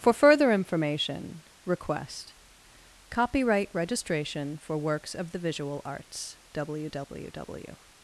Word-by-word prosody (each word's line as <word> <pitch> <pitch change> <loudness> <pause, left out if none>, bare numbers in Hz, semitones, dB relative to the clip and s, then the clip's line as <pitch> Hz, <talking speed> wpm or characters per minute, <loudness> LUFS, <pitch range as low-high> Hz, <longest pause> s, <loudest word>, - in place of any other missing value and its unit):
For 240 - +7
further 290 +1 +9
information, 160 -3 0 0.2
request 180 -1 -4 0.8
"Copyright 235 -4 +3
Registration 155 - -2
for 155 +1 -5
Works 150 0 -2
of 180 -3 -8
the 190 - -5
Visual 145 -4 -4
Arts" - - -9 0.2
w 150 +1 -5
w 140 -2 -10
w. - - -12
165 Hz, 110 wpm, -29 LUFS, 150-205 Hz, 0.8 s, further